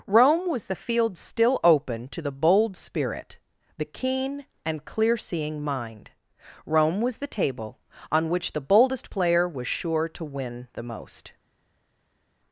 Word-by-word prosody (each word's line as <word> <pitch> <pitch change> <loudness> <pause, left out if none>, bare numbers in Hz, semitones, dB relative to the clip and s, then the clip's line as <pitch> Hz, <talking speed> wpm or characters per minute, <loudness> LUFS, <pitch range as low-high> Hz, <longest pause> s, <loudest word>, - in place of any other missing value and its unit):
Rome 280 - +6
was 255 - -1
the 190 - -3
field 230 -2 0
still 235 +7 +3
open 135 -8 +3
to 170 - -6
the 145 -2 -3
bold 185 +9 +3
spirit, - - -3 0.4
the - - -3
keen 265 +2 -3 0.2
and 155 -1 -4
clear 225 +7 +1
seeing 155 -6 -3
mind. 120 -7 -5 0.5
Rome 160 +6 +2
was 245 -1 -1
the 285 - -5
table 130 - -3 0.3
on 160 +1 +2
which 180 +1 0
the 150 - -3
boldest 240 - +4
player 175 -2 +2
was 130 -7 -7
sure 165 -1 0
to 165 +1 -8
win 125 -4 -7
the - - -7
most. 115 -2 -6
170 Hz, 150 wpm, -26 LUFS, 145-230 Hz, 0.5 s, Rome